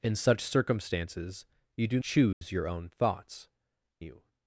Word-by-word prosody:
In 115 Hz, -2 st, +1 dB
such 120 Hz, 0 st, +4 dB
circumstances 95 Hz, -7 st, -2 dB, 0.3 s
you 115 Hz, 0 st, 0 dB
do 125 Hz, +3 st, +1 dB
choose 120 Hz, -, +2 dB
your 90 Hz, -3 st, -2 dB
own 85 Hz, 0 st, -7 dB
thoughts. -, -, -3 dB, 0.5 s
You. -, -, -17 dB
95 Hz, 135 wpm, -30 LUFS, 85-120 Hz, 0.5 s, such